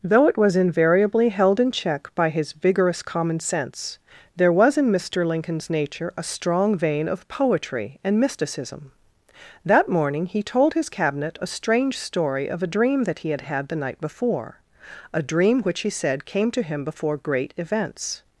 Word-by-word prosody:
Though 225 +10 +6
it - - +2
was 205 -3 +4
invariably 185 +6 +4
held 195 -1 +3
in 250 +1 +4
check 155 - -3
by 170 -2 +3
his 155 -3 -3
vigorous 180 +2 +2
common 165 -1 -2
sense, - - -4 0.4
there 180 -1 +5
was 225 +11 +6
in 290 -5 +3
Mister 180 -2 0
Lincoln's 165 0 -4
nature 160 +2 -3
a 165 - -6
strong 185 +5 0
vein 155 -3 -1
of 185 0 -5
poetry 170 - -2
and 200 +3 +2
mysticism. 150 - -3 0.7
That - - +5
morning 155 0 0
he 210 +4 -3
told 260 +8 +2
his 325 -2 -1
cabinet 155 -2 -2
a 185 - -5
strange 235 +8 0
story 140 -5 -2
of 180 - -5
a - - 0
dream 245 +9 +2
that 170 -9 -3
he 160 - -6
had 145 -3 -3
had 140 -2 -5
the 165 - -6
night 135 -3 -6
before 230 +10 -4 0.5
a 160 - 0
dream 180 - +3
which 180 -5 -2
he 210 - -2
said 135 -6 -2
came 210 +3 0
to 245 0 -2
him 150 -7 -6
before 155 0 -4
great 135 -2 -3
events. 175 +6 -4
175 Hz, 180 wpm, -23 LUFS, 155-210 Hz, 0.7 s, Though